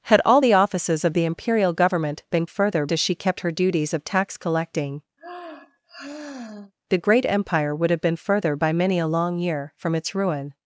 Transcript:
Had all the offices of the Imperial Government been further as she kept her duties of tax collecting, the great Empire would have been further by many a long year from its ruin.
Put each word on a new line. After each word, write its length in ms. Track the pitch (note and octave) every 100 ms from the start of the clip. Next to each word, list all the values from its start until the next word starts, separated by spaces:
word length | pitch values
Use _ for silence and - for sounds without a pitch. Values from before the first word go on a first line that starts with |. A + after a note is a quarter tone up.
Had 160 | - G#3+
all 160 | - C4
the 140 | C4
offices 500 | G3 G3+ F3+ - D#3+
of 100 | E3+
the 120 | E3+
Imperial 480 | E3 E3 - A3+ F#3+
Government 500 | E3 F3+ F3 D3+ D3 _
been 160 | E3+ E3
further 400 | - G3+ E3+ D3
as 80 | E3
she 160 | - F3
kept 260 | F#3+ F#3
her 100 | F3
duties 420 | D#3+ F#3 E3 D3+
of 100 | D#3
tax 340 | - F#3+ G3 -
collecting, 640 | F3 D#3+ E3 D#3+ C#3+ C#3+ _ _ E4+ F4+ E4+ C#4+ B3+ _ _ - C#4 D4 D4 C4+ A3+ G#3 G3+ _ _
the 80 | F3+
great 260 | G3+ A#3
Empire 500 | B3 G3+ G3 E3 D3
would 160 | D3+ E3
have 120 | E3+
been 140 | E3+ E3
further 400 | - G3+ E3+ D3
by 160 | D#3+
many 280 | E3 F#3 F3+
a 80 | D#3+
long 300 | E3 F3 F3
year 340 | F3 D3+ C#3+ _
from 200 | E3+ D#3+
its 180 | -
ruin. 400 | F#3+ G3 D3 C#3+ - _